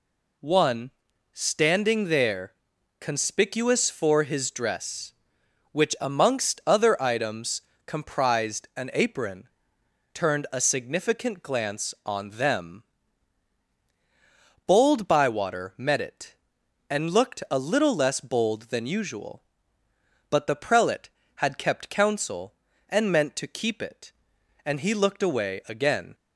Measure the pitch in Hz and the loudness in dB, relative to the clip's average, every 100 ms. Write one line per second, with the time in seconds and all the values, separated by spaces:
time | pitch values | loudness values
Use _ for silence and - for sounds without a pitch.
0 | _ _ _ _ 143 185 151 117 123 _ | _ _ _ _ 2 4 4 0 -8 _
1 | _ _ _ - - - 156 185 214 220 | _ _ _ -6 -6 2 2 4 2 0
2 | 190 156 117 95 95 _ _ _ _ _ | 2 2 2 0 -8 _ _ _ _ _
3 | - 143 - - 226 226 240 247 - - | -8 -4 -2 0 0 0 0 2 0 0
4 | 156 151 139 143 123 - 113 87 - - | 2 4 2 -4 -6 -4 -4 -4 -8 -12
5 | - _ _ _ _ _ _ 147 151 - | -14 _ _ _ _ _ _ 0 0 0
6 | 139 139 202 269 - - - 208 226 208 | -4 4 4 4 -4 -4 2 4 4 2
7 | 127 117 113 110 117 - _ _ - 151 | 0 0 -2 -6 -8 -10 _ _ -8 -8
8 | - - 131 117 110 110 - - 101 139 | -6 0 2 2 0 -6 -12 -10 -6 0
9 | 226 - 107 92 - _ _ _ _ _ | -2 -2 -8 -8 -20 _ _ _ _ _
10 | _ - 165 147 143 131 - 135 120 170 | _ -2 0 0 -4 -4 -2 -2 -4 -4
11 | 233 226 247 185 - 127 107 101 - - | -2 -4 -4 -8 -4 -2 -2 -6 -10 -8
12 | - 101 101 107 139 110 85 92 _ _ | -6 -6 -6 -2 0 0 -6 -18 _ _
13 | _ _ _ _ _ _ _ _ _ _ | _ _ _ _ _ _ _ _ _ _
14 | _ _ _ _ _ _ - 196 277 277 | _ _ _ _ _ _ 4 6 8 4
15 | 190 160 135 107 95 90 92 - 135 139 | 4 4 4 2 -2 -4 -8 -4 -2 0
16 | 95 _ - _ _ _ _ _ _ 147 | -2 _ -20 _ _ _ _ _ _ -4
17 | 165 196 254 - - 139 135 262 302 190 | 2 2 0 -4 -4 -4 0 2 2 2
18 | 131 - 127 123 110 110 - 120 117 202 | 0 0 -2 0 0 -2 -6 -6 -4 -6
19 | 180 110 - - _ _ _ _ _ _ | -6 -10 -12 -16 _ _ _ _ _ _
20 | _ _ _ 147 - 143 - 233 175 101 | _ _ _ -2 0 -4 2 4 4 -2
21 | - _ _ - 143 139 165 127 - - | -10 _ _ -4 -4 0 -2 -2 -6 0
22 | 208 208 - 90 95 _ _ _ _ 202 | 0 0 -6 -8 -12 _ _ _ _ -2
23 | 220 165 147 - 139 - 226 220 87 - | 2 2 0 -4 -12 -6 -6 -6 -12 -12
24 | - _ _ _ _ _ 147 143 175 220 | -20 _ _ _ _ _ -6 -2 -2 2
25 | 196 196 185 127 101 95 - 110 143 110 | 0 2 -2 0 -2 -6 -12 -2 0 0
26 | 90 - _ | -6 -20 _